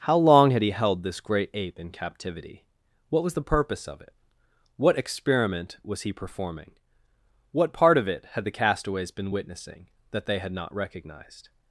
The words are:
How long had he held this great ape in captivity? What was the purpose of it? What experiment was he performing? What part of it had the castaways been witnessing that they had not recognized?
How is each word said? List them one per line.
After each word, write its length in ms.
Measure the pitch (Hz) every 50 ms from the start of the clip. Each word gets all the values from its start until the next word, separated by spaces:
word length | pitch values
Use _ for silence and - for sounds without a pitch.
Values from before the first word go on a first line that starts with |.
| -
How 120 | - 160
long 320 | 170 165 160 147 143 143 139
had 140 | 127 117 107
he 80 | 104
held 320 | 92 107 117 104 95 90 87
this 160 | 95 87 -
great 320 | - - 107 101 98 - -
ape 260 | 104 98 87 -
in 120 | - 87 85
captivity? 720 | 87 - 90 87 - _ - 95 85 80 - - - - _ _ _ _ _ _ _ _ _ _
What 120 | 156 160
was 120 | 170 175
the 100 | - 160
purpose 460 | 143 - 156 151 143 - 101 - - -
of 120 | - -
it? 120 | - - _ _ _ _ _ _ _ _ _ _ _ _ _
What 200 | - 127 175 170
experiment 840 | 139 - - - - _ 143 131 127 113 101 90 85 87 - - _
was 200 | - - 101 -
he 100 | - 104
performing? 580 | 98 - 98 95 - - 95 87 82 76 - - _ _ _ _ _ _ _ _ _ _ _ _ _ _ _ _
What 220 | - 147 170 160
part 260 | - - 165 165 170 143
of 80 | 107
it 180 | 95 87 76 - - -
had 100 | 117 101
the 80 | 104
castaways 580 | - - 117 107 101 - - 101 95 95 92 90
been 220 | _ - 98 98
witnessing 560 | 95 98 - - 87 - - 80 80 85 92 _ _ _ _ _
that 160 | - 107 -
they 120 | - 104 95
had 140 | 92 95
not 220 | 92 92 85 - -
recognized? 760 | 101 98 87 - 90 - 82 76 73 - - - - - _ _ _ _ _